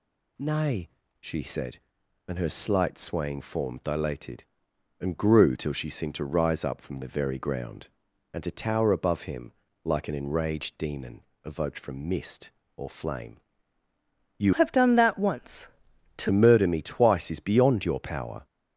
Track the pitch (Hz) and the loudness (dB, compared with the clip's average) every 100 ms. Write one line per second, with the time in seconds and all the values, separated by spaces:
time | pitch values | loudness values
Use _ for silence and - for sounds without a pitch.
0 | _ _ _ - 143 151 151 110 85 _ | _ _ _ -6 -2 0 0 -2 -6 _
1 | _ _ - 80 71 76 64 - _ _ | _ _ -6 -6 -4 -6 -6 -10 _ _
2 | _ _ - 90 82 - - 98 87 - | _ _ -8 -2 0 0 2 2 2 -2
3 | - 85 73 71 - 82 67 64 76 76 | -6 -4 -4 -6 -6 -6 -4 -6 -4 -2
4 | 78 71 - 60 _ _ _ _ _ _ | -2 -4 -10 -16 _ _ _ _ _ _
5 | 92 85 104 113 82 64 76 71 78 - | -6 0 6 8 8 4 -4 -6 -6 -6
6 | 78 73 71 82 82 82 71 62 - 67 | -6 -6 -2 0 2 0 -4 -6 -10 -12
7 | 65 76 69 67 73 65 58 50 - _ | -6 -4 -4 -4 -4 -6 -8 -14 -20 _
8 | _ _ _ 82 85 - 117 110 113 92 | _ _ _ -8 -8 -6 -2 2 2 2
9 | 92 85 - 64 58 _ _ _ 80 76 | 0 -2 -4 -10 -12 _ _ _ -2 -2
10 | - 73 69 80 80 78 - - 78 71 | -2 -6 -2 -2 -2 -4 -8 -6 -6 -6
11 | 62 57 _ _ 76 76 73 - - 67 | -10 -16 _ _ -14 -6 -6 -6 -12 -8
12 | 78 90 - - - _ _ - 67 - | -4 -4 -6 -12 -14 _ _ -12 -12 -6
13 | 80 65 57 53 _ _ _ _ _ _ | -6 -6 -10 -18 _ _ _ _ _ _
14 | _ _ _ _ 98 95 320 262 247 233 | _ _ _ _ 2 4 4 4 4 6
15 | 233 - 202 127 - - - _ _ _ | 4 2 -2 -2 -6 -10 -10 _ _ _
16 | _ - - 101 113 117 92 82 - - | _ -6 0 6 8 8 4 0 -4 4
17 | 120 90 - 78 - 110 131 113 90 67 | 4 4 -2 -6 2 4 4 2 -2 -4
18 | - 73 58 53 - _ _ | -4 -8 -8 -12 -18 _ _